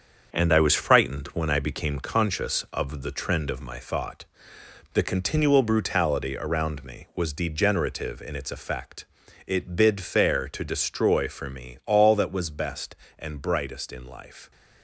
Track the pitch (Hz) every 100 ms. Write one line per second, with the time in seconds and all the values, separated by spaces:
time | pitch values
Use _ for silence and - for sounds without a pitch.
0 | _ _ _ - 85 80 78 - - 123
1 | 65 67 73 82 78 73 71 - 76 71
2 | - 113 107 - 60 - - - 73 71
3 | 71 - - 85 71 65 65 60 - 76
4 | 55 - - _ - - - - - 107
5 | - 95 - 156 147 139 113 110 92 95
6 | 80 73 69 65 76 80 78 73 64 57
7 | - - 80 73 85 76 101 98 71 -
8 | 64 60 62 73 - 71 - 67 - -
9 | - _ - - - 95 87 87 110 101
10 | 92 107 90 71 67 - 67 69 - -
11 | 107 82 67 - 69 65 62 62 - 104
12 | 107 104 87 92 82 76 76 65 - -
13 | - - 78 73 87 82 67 62 - 64
14 | 62 58 - - - _ _ _